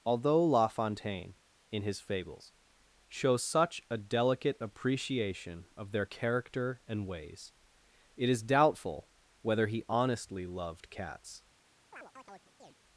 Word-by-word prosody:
Although 145 +8 +5
La 120 -9 +6
Fontaine 105 -4 -4 0.4
in 105 -2 -3
his 100 -2 -4
fables 95 -4 -7 0.5
shows 125 -3 +2
such 165 +1 +3
a 115 - -2
delicate 125 +6 +1
appreciation 110 -7 -3
of 105 -2 -12
their 100 -2 0
character 125 +4 -2
and 105 -3 -4
ways, 85 -5 -11 0.6
it 125 0 +1
is 125 -3 +3
doubtful 140 +6 +4 0.3
whether 110 -1 +3
he 115 +1 -3
honestly 115 -6 0
loved 90 -2 -9
cats. - - -11
115 Hz, 110 wpm, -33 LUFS, 100-125 Hz, 0.6 s, La